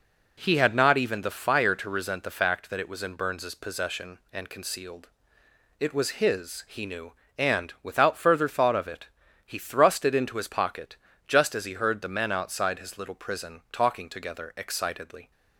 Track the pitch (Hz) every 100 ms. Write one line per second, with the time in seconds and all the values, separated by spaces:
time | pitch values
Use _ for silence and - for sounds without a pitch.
0 | _ _ _ - - 156 123 117 135 139
1 | 120 107 98 - - 139 110 95 101 98
2 | 92 92 92 - 92 90 - 95 - 95
3 | 95 90 95 90 90 - 104 92 87 -
4 | 90 90 _ 98 92 98 95 - 92 85
5 | 85 _ _ _ _ _ _ _ 156 139
6 | 123 - 214 95 85 - - - 101 87
7 | 82 _ _ - 139 101 87 - 98 107
8 | 131 - 170 160 147 - 123 113 87 82
9 | - _ _ _ _ 107 - 120 160 -
10 | 143 135 123 113 98 - 92 - 80 -
11 | _ _ - 139 151 113 98 92 113 110
12 | 92 98 113 95 92 - 95 90 92 -
13 | 98 90 - 95 85 82 _ - 120 -
14 | 85 98 87 82 82 - - - 87 87
15 | 82 87 - _ _